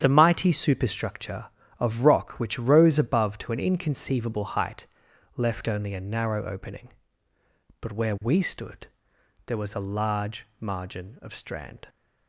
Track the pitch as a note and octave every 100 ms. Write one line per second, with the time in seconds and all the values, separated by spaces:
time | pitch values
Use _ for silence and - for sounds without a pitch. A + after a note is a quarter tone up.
0 | C3+ C#3+ E3 E3+ F#3 D#3 - C3 A2+ -
1 | G#2 - - G2 - _ _ _ A#2+ A2+
2 | C#3 G#2 - - A2+ - A#2+ D3+ E3 D3
3 | B2 A#2+ G#2+ G2+ - A#2+ F#3 F3+ D#3 C#3
4 | - C3 A2+ A2 G2+ - F#2 - - _
5 | _ _ _ - A#2 A2 - G#2 G2+ G2
6 | F#2+ A2+ A2+ G#2+ F#2+ F#2+ - - - -
7 | _ _ _ _ _ _ _ _ A2+ G#2+
8 | A2+ G2+ A2 F3+ F3+ - G#2+ - - _
9 | _ _ _ _ - A2 G#2 G#2 G2 G#2
10 | G#2+ G#2 G#2 G#2+ - _ G#2+ F#2+ F#2 F#2+
11 | F#2 C#3+ - - - D2+ D2 - - _
12 | _ _